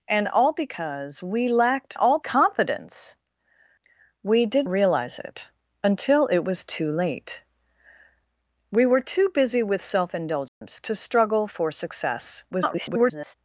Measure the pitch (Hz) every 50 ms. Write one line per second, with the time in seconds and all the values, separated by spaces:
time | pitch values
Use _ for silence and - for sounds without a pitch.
0 | _ - 214 208 208 202 - 214 247 294 311 - 302 - - - 165 151 143 139
1 | 139 143 147 - 180 180 202 240 247 240 233 233 233 240 262 269 _ _ - -
2 | 202 240 277 311 - - - 262 320 415 - - 196 - 110 - - - - -
3 | - - - _ _ _ _ _ _ _ _ _ _ _ _ _ _ _ _ _
4 | _ _ _ _ - 196 220 233 240 214 240 277 277 185 185 196 202 190 165 131
5 | 120 131 - - - - _ - - - _ _ _ _ _ _ - 202 202 -
6 | - - 277 294 294 - 180 175 156 190 185 - - - - - 165 151 151 165
7 | 180 170 127 - _ - - - _ _ _ _ _ _ _ _ _ - - _
8 | - _ _ _ _ _ _ _ _ _ _ _ _ _ - 226 254 247 247 262
9 | 254 - - 359 392 381 _ 294 269 233 226 247 226 202 202 185 - - - 190
10 | 180 175 - 175 165 156 160 143 139 127 _ _ - 139 - - - - 220 -
11 | - - - 233 226 208 220 214 214 202 - - 165 156 147 - - 165 - -
12 | - 139 120 - - - - - - _ - 185 185 - - 170 - - - 226
13 | 240 - 170 151 147 - - _